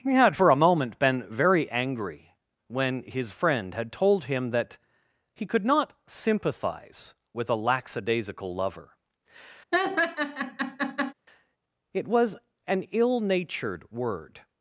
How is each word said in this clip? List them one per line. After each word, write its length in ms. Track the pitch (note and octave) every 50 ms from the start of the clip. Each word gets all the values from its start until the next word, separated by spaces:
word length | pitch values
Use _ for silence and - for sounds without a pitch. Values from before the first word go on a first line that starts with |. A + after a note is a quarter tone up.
| -
He 100 | C4+ C4
had 220 | B3+ C4 G#3 D3
for 140 | - F#3 E3
a 60 | C3+
moment 420 | C#3 D#3+ F3 F3+ D#3 C3+ A#2 G2
been 300 | _ C#3+ C3 C3 B2+ A2 F2+
very 400 | A2 A2+ D3 F#3 F#3+ E3 C#3 -
angry 640 | A#2 A#2+ B2+ C3+ C3+ A#2 G#2 F2+ D#2 D2 - _ _ _ _ _ _ _ _
when 360 | _ A#2 C3 C3+ C3 B2+ B2+ -
his 280 | - - C3 B2 G#2+
friend 440 | - - - E3+ C#3+ A#2 G2 F#2 F2+
had 160 | A#2 A#2 A#2
told 320 | - - F#3+ G3 G3+ F#3+ C3
him 260 | A#2 C#3 B2+ B2+ A#2+
that 300 | A2+ A#2+ A2 - - _ _ _ _ _ _ _ _ _ _ _
he 140 | _ - A3
could 180 | - - A3+ F#3+
not 300 | A#3+ C#4+ D4+ C4 - _ _ _
sympathize 1040 | - - - - A3 G#3+ G#3 - D#3+ B2+ - - F2+ D#2+ D#2 - - - - - - _ _ _ _ _
with 180 | A2+ A#2 -
a 40 | A#2+
lackadaisical 1000 | A2 G#2+ B2 B2+ C3 - - - A#2+ G2+ A2 A#2 A#2 G#2+ G2+ F#2+ - G2 F#2 F2+
lover. 420 | F#2 F#2+ G2 - E2+ D2 _ _ _ _ _ _ _ _ _ _ - - - - - - _ E4 F4+ F#4+ - - D#4+ E4+ E4 - D4+ D4 C#4+ - C4+ B3+ - - - C4 B3+ - - C#4 - - - - B3 - _ _ _ _ _ _ _ _ _ _ _ _ _ _ _ _
It 120 | F#3+ -
was 300 | - A3 A#3+ A#3 A3 E3+ - _ _ _ _ _
an 160 | - F#3+ F#3+ E3 -
ill 300 | - A3 A#3 B3 B3+ A#3+
natured 720 | G#3+ G3 F#3+ F3+ F3+ - - - - A2 F2+ D#2+ - -
word. 500 | A2 A#2 B2 A#2 G2+ E2 D2+ - _ - _ _ _ _